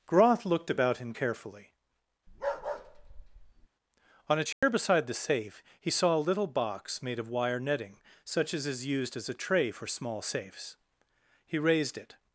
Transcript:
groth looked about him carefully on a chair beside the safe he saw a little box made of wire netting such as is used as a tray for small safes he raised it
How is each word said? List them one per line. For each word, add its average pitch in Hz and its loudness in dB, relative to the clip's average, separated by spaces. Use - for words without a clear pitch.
groth 226 6
looked 170 0
about 127 2
him 120 -8
carefully 110 -6
on 151 4
a 156 -2
chair - 0
beside 175 2
the 120 -6
safe 113 -2
he 165 -4
saw 170 4
a 151 2
little 190 0
box 120 -4
made 123 -4
of 113 -6
wire 123 0
netting 127 -4
such 156 -2
as 143 -4
is 131 -6
used 135 -2
as 117 -8
a 123 -6
tray 156 0
for 107 -12
small 110 -6
safes - -8
he - -4
raised 156 2
it - -16